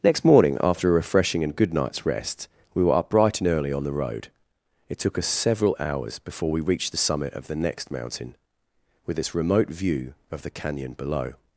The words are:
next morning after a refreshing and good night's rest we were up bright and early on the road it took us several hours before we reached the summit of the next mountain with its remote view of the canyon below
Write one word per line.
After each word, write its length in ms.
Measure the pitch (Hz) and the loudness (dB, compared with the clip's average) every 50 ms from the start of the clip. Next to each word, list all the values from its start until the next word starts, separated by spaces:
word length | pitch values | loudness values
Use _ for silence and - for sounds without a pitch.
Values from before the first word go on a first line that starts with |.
| - | 4
next 220 | 170 156 - - | 4 2 6 6
morning 320 | 170 151 127 90 71 67 - - | 8 8 10 8 6 2 0 0
after 260 | 90 87 - - 90 | 0 0 2 2 4
a 40 | 85 | 4
refreshing 500 | 82 78 - - 98 92 - - 85 78 | 2 2 2 2 2 2 2 -2 -2 -4
and 120 | 76 76 | -4 0
good 200 | - 110 85 80 | 0 0 2 2
night's 320 | 76 67 57 - - - | -2 -2 -2 -6 -4 -4
rest 400 | 82 64 53 55 - - - - _ _ _ _ _ _ | -2 -2 -2 -6 -10 -12 -12 -16 _ _ _ _ _ _
we 100 | 90 90 | 0 2
were 120 | 85 69 | 4 4
up 160 | 85 85 _ | 2 0 _
bright 320 | - 107 107 107 - - | 2 4 4 4 2 0
and 80 | 92 87 | 0 0
early 240 | 82 78 71 71 69 | 0 0 0 -2 -4
on 100 | 71 71 | -4 -4
the 80 | 71 | -4
road 380 | 71 73 69 60 57 55 - - _ _ _ _ _ _ _ _ _ _ _ | -4 -4 -4 -4 -6 -8 -10 -14 _ _ _ _ _ _ _ _ _ _ _
it 120 | _ - - | _ -10 -4
took 180 | - 101 - | -4 -4 -2
us 80 | - 85 | -2 -4
several 500 | - - - - 120 113 107 107 101 78 - | -4 -4 -2 0 0 0 2 2 2 2 0
hours 400 | 71 76 71 69 60 53 - - | -4 -4 -4 -4 -6 -8 -10 -12
before 320 | _ 73 - - 82 80 | _ -14 -8 -4 -2 -2
we 100 | 78 80 | 0 0
reached 300 | 78 87 90 80 - - | 2 0 0 0 0 -6
the 60 | - | -4
summit 360 | - - - 90 71 71 69 - | -4 -2 -2 -2 -2 -4 -6 -8
of 140 | - - | -10 -10
the 80 | - 76 | -8 -4
next 340 | 78 82 82 - - - - | -2 -2 -4 -4 -6 -10 -10
mountain 460 | 71 64 58 60 - - 60 62 62 _ _ _ _ _ _ _ _ _ _ _ _ _ _ | -8 -8 -8 -10 -10 -10 -12 -14 -14 _ _ _ _ _ _ _ _ _ _ _ _ _ _
with 100 | - 85 | -6 -4
its 160 | 80 76 - - | -4 -4 -2 -2
remote 360 | 85 80 85 95 107 110 - | -2 0 2 4 2 2 0
view 440 | 80 85 95 92 78 67 64 64 - _ _ _ | -4 -4 -2 -2 -2 -2 -4 -10 -14 _ _ _
of 140 | - 69 - | -14 -10 -10
the 80 | 80 | -12
canyon 420 | _ - - 78 73 69 65 64 64 | _ -8 -8 -6 -6 -6 -8 -10 -10
below 400 | - 65 71 76 71 64 65 67 _ _ _ _ | -8 -6 -4 -4 -4 -4 -6 -10 _ _ _ _